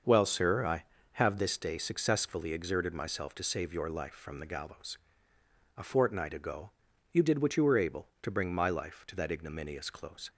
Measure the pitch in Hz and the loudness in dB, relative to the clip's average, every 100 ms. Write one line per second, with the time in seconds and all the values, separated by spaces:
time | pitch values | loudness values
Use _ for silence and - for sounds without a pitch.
0 | - 113 98 - 90 110 98 85 - _ | 8 6 6 4 4 4 0 -2 -6 _
1 | _ - 113 95 98 - 85 82 - - | _ 2 2 2 -2 -2 -4 -4 -6 -4
2 | - 107 - 90 82 80 87 92 87 82 | 0 0 0 -4 -4 -4 0 0 0 -4
3 | 78 - 71 - 90 - 85 82 80 80 | -6 -6 -8 -6 -4 -4 -4 -4 -4 -4
4 | 69 - - 71 78 80 73 - - - | -6 -10 -12 -12 -8 -8 -8 -12 -14 -14
5 | _ _ _ _ _ _ _ - 95 135 | _ _ _ _ _ _ _ -14 0 2
6 | 123 101 76 76 76 71 101 _ _ _ | 2 0 -6 -6 -8 -8 -12 _ _ _
7 | _ 170 156 147 143 160 147 123 85 87 | _ 2 4 4 2 4 6 6 2 -2
8 | - _ - 101 92 90 90 82 80 - | -12 _ -4 -2 0 2 2 0 -4 -14
9 | - 92 80 80 78 78 73 71 - - | -10 -4 -2 -4 -6 -8 -8 -8 -10 -10
10 | 82 - - | -14 -12 -16